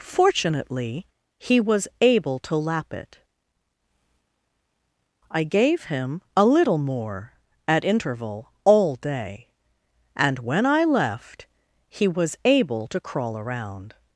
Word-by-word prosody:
Fortunately 155 - 0 0.3
he 250 -1 +3
was 215 -3 0
able 215 - +4
to 160 - -5
lap 155 0 -3
it. - - -13 2.1
I 160 - -1
gave 245 - +2
him 140 +2 -6
a 195 +2 +6
little 285 - +5
more 120 -6 -6 0.3
at 155 0 +2
interval 120 - -3
all 200 -8 +6
day, 120 -5 -8 0.7
and 135 -2 +1
when 155 - 0
I 300 +4 +4
left 330 - -1 0.4
he 205 - 0
was 170 -3 -2
able 240 - +3
to 185 - -5
crawl 115 -7 -6
around. 105 -4 -9
155 Hz, 115 wpm, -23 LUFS, -, 2.1 s, a